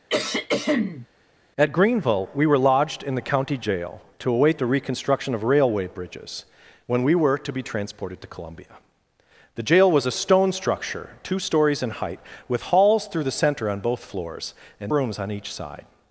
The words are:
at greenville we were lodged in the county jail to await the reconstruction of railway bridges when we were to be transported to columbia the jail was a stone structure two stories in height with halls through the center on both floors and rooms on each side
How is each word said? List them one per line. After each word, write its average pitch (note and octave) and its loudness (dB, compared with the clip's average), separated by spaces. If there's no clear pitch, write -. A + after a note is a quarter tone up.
at D3 2
greenville D3+ 2
we D3 2
were C#3+ 4
lodged C3+ 2
in C3+ -2
the B2 -4
county C3+ -2
jail F#2+ -4
to B2+ -2
await D3 4
the B2+ 0
reconstruction C3 -2
of G#2 -4
railway A#2+ 2
bridges - -12
when B2 0
we D3 4
were D3 2
to C#3 -8
be B2+ -4
transported G2+ -8
to - -16
columbia E2 -16
the A#2 -6
jail F3+ 6
was C3+ 4
a B2 0
stone F#3+ 2
structure - -4
two F#3+ -2
stories D3+ 2
in A#2 -4
height F#2+ -6
with A#2+ 0
halls G3+ 4
through D#3+ -4
the C3+ 0
center C#3+ 0
on G2+ -2
both A#2+ -2
floors E2 -10
and G#2 -6
rooms C3 -2
on G2+ -4
each G2+ -8
side D2+ -12